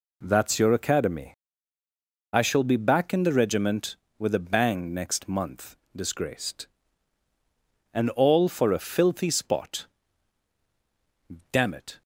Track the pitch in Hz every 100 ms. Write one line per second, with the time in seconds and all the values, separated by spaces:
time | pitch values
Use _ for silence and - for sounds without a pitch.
0 | _ _ 92 104 - - 110 117 - 147
1 | 107 80 67 _ _ _ _ _ _ _
2 | _ _ _ 117 120 139 131 123 107 151
3 | 175 185 175 131 110 107 101 104 - -
4 | _ _ 107 101 87 104 120 95 87 87
5 | 87 - - 95 82 64 - _ _ -
6 | 90 - 80 - - - - _ _ _
7 | _ _ _ _ _ _ _ _ _ 113
8 | 117 117 139 156 175 - 117 90 - -
9 | 180 170 180 - - 78 - - - _
10 | _ _ _ _ _ _ _ _ _ _
11 | _ _ _ 85 _ 127 120 69 - -